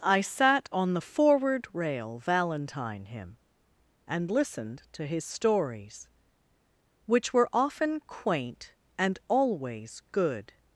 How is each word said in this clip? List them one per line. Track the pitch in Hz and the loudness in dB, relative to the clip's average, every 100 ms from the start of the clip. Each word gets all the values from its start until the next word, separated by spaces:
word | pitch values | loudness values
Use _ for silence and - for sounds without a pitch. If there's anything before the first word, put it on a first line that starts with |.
I | 180 196 | 4 2
sat | 190 - 262 277 - | 2 2 4 4 0
on | 185 185 | -2 0
the | 175 - | 0 -2
forward | - 302 285 269 262 - | 4 6 6 4 -2 -4
rail | 170 165 131 110 117 | -4 -4 -4 -6 -6
valentine | 143 180 175 151 143 147 117 101 | 0 0 0 -4 -6 -6 -8 -8
him, | 98 110 92 113 _ _ _ _ _ _ - | -12 -12 -14 -16 _ _ _ _ _ _ -6
and | 170 170 | -4 0
listened | 240 294 - 110 127 - | 0 0 -4 -10 -12 -16
to | - | -10
his | 147 165 | -6 -6
stories, | - - 226 208 139 113 101 - - _ _ _ _ _ _ _ _ _ | -6 -2 2 2 0 -6 -14 -18 -20 _ _ _ _ _ _ _ _ _
which | - 240 - | 2 2 4
were | 247 240 | 2 4
often | 226 285 - 311 311 _ | 2 0 0 -2 -2 _
quaint | - 220 156 123 - - _ _ - | -6 -2 0 -2 -10 -20 _ _ -2
and | 190 190 - | -2 -2 0
always | 247 269 175 127 113 107 - _ | 2 2 0 -4 -8 -12 -18 _
good. | 202 170 113 101 _ _ | 0 0 0 -8 _ _